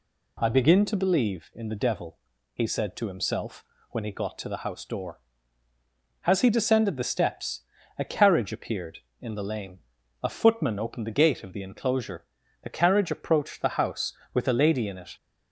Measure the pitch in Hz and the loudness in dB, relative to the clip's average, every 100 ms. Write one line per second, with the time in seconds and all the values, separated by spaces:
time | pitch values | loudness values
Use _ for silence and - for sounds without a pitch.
0 | _ _ _ - 113 127 123 185 208 190 | _ _ _ -2 2 4 6 4 4 0
1 | 190 170 107 95 - - 110 107 123 101 | 2 2 0 -4 -10 -10 -6 -2 -2 -2
2 | 85 _ _ _ _ - 113 - 104 - | -8 _ _ _ _ -4 -2 -2 -4 -4
3 | 110 92 - 104 107 - _ _ _ 113 | -6 -4 -4 -4 -4 -12 _ _ _ -6
4 | 104 98 98 - 110 101 107 90 - 107 | -6 -4 -6 -4 -8 -6 -6 -8 -8 -6
5 | 90 - _ _ _ _ _ _ _ _ | -8 -12 _ _ _ _ _ _ _ _
6 | _ _ - 185 247 214 - 220 214 131 | _ _ 0 4 4 2 2 2 2 -2
7 | 123 - 156 - - - _ _ _ - | -4 0 0 -2 -12 -12 _ _ _ -8
8 | 139 - 202 160 107 110 - 104 82 - | -8 4 6 6 0 -8 -4 -4 -4 -12
9 | _ _ 117 107 101 110 95 92 _ _ | _ _ -8 -4 -4 -4 -6 -14 _ _
10 | _ _ - - 226 220 135 101 113 - | _ _ -6 2 2 4 -2 0 -4 -4
11 | 110 107 156 120 98 98 95 92 - 131 | -2 2 2 2 -6 -8 -8 -4 -2 -2
12 | 113 87 _ _ _ _ - - 175 202 | -4 -10 _ _ _ _ -12 0 4 4
13 | 190 - - 156 143 - 131 - 139 - | 0 -4 2 2 2 -4 -2 0 -2 -2
14 | - - - 123 127 120 156 135 104 92 | -10 -10 -4 -2 2 4 4 2 -2 -6
15 | 90 - _ _ _ | -12 -18 _ _ _